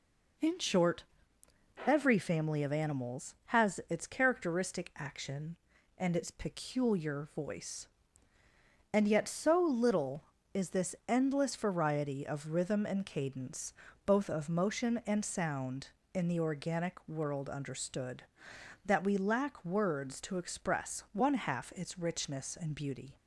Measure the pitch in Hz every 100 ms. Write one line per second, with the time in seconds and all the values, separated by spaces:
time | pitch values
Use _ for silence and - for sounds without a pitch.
0 | _ _ _ _ 311 359 - 190 170 -
1 | - _ _ _ _ _ _ - - 294
2 | 269 208 - 160 156 151 143 151 156 139
3 | 123 123 - - - 233 214 - - 165
4 | - - 262 240 180 170 185 - 170 -
5 | 156 - - 139 156 170 _ _ _ -
6 | 185 170 - - 156 - - 254 240 196
7 | 151 143 147 - 139 - - - - _
8 | _ _ _ _ _ _ _ _ _ 214
9 | 208 214 202 - 302 339 349 240 240 190
10 | 135 147 - _ _ 196 180 190 180 -
11 | - 240 269 277 277 - 214 175 151 147
12 | 143 135 143 147 156 160 180 208 208 196
13 | 190 160 139 135 127 - - - - -
14 | - 202 202 160 147 170 202 - 240 233
15 | - 208 - - 160 139 131 131 - _
16 | _ 190 175 170 160 151 165 165 180 -
17 | - 160 151 143 135 139 127 131 - 151
18 | 127 127 - _ - - - - - 190
19 | 190 202 196 233 285 - 170 196 202 143
20 | 135 - - 185 - - - 135 - -
21 | - 202 277 262 - 123 - - 170 -
22 | 170 - - 139 - - 165 143 143 120
23 | 131 -